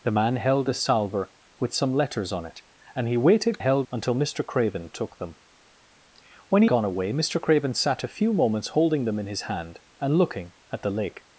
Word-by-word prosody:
The 120 Hz, -, 0 dB
man 110 Hz, +4 st, +2 dB
held 135 Hz, +1 st, +1 dB
a 135 Hz, -, +2 dB
salver 100 Hz, -5 st, 0 dB, 0.3 s
with -, -, -3 dB
some 135 Hz, -2 st, +1 dB
letters 125 Hz, -9 st, -1 dB
on 90 Hz, -3 st, -5 dB
it 80 Hz, -, -15 dB, 0.3 s
and 125 Hz, -2 st, -2 dB
he 120 Hz, +1 st, 0 dB
waited 210 Hz, -, +4 dB
held 135 Hz, 0 st, +1 dB
until 120 Hz, +1 st, -1 dB
Mister 145 Hz, +3 st, -1 dB
Craven 105 Hz, -9 st, -2 dB
took -, -, -8 dB
them. -, -, -10 dB, 1.1 s
When 200 Hz, +2 st, +6 dB
he 225 Hz, -, +6 dB
gone 120 Hz, -, +3 dB
away 95 Hz, 0 st, -2 dB
Mister 160 Hz, +3 st, 0 dB
Craven 150 Hz, -6 st, +2 dB
sat -, -, +1 dB
a -, -, -4 dB
few 225 Hz, +1 st, 0 dB
moments 110 Hz, -, +1 dB
holding 155 Hz, -4 st, +2 dB
them 105 Hz, -2 st, -2 dB
in 105 Hz, -, -6 dB
his 100 Hz, -1 st, -5 dB
hand 85 Hz, 0 st, -7 dB, 0.2 s
and 140 Hz, +4 st, +2 dB
looking 95 Hz, -, 0 dB, 0.2 s
at -, -, -7 dB
the -, -, -1 dB
lake. -, -, -5 dB
125 Hz, 205 wpm, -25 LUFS, 105-150 Hz, 1.1 s, When